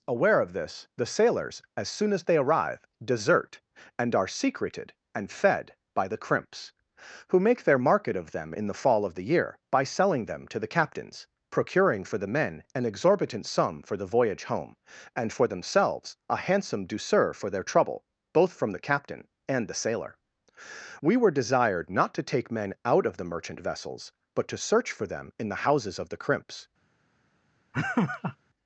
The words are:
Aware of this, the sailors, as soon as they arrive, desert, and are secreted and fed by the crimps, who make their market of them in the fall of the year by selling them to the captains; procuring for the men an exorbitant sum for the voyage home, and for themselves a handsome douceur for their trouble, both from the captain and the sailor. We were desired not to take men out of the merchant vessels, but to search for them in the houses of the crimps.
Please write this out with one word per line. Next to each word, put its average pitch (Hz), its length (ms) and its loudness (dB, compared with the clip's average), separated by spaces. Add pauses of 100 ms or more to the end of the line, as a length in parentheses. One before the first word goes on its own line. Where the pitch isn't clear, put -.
Aware 143 340 4
of 90 120 -2
this, 82 340 -8 (100)
the 123 80 0
sailors, 113 560 2 (160)
as 104 100 -4
soon 208 240 -2
as 196 120 0
they 175 120 4
arrive, 127 520 2 (180)
desert, 123 560 2 (380)
and 120 160 2
are 98 120 4
secreted - 680 -4 (200)
and 104 160 -6
fed - 460 0 (180)
by 98 140 0
the 107 100 -6
crimps, - 560 -4 (540)
who 185 120 4
make 226 260 2
their 147 120 6
market 131 380 2
of 85 160 -6
them 80 220 -6
in 104 140 -4
the 101 60 -4
fall 110 300 2
of 87 120 -4
the 92 100 -8
year 143 340 0 (120)
by 135 120 4
selling 160 400 0
them 76 240 -8
to - 120 -6
the 104 120 -6
captains; - 560 -4 (220)
procuring 135 560 2
for - 120 -6
the 98 140 -4
men 107 320 -2 (100)
an 123 120 -2
exorbitant 120 600 0
sum 92 360 -2
for 101 160 -6
the 98 80 -6
voyage 107 400 0
home, 76 320 -6 (400)
and 113 160 -4
for 120 160 2
themselves 95 640 -2 (140)
a 117 80 0
handsome 170 480 -2
douceur 104 480 0
for - 160 -6
their 92 160 -4
trouble, - 400 0 (260)
both 175 220 4
from 117 180 -2
the 87 80 -8
captain - 480 -4 (220)
and 123 180 0
the - 140 -8
sailor. 110 340 -4 (840)
We 185 160 4
were 233 140 6
desired 120 580 2
not 123 280 2
to 170 60 -4
take - 280 -2
men 104 240 -2 (100)
out 147 220 4
of 95 100 -2
the 95 80 -8
merchant 85 360 -8
vessels, 76 520 -8 (220)
but 123 140 -2
to 104 100 -8
search - 340 0
for - 140 -6
them 78 320 -10
in 110 100 -4
the 95 160 -6
houses 120 340 0
of 90 120 -8
the 85 80 -8
crimps. - 500 -4 (2000)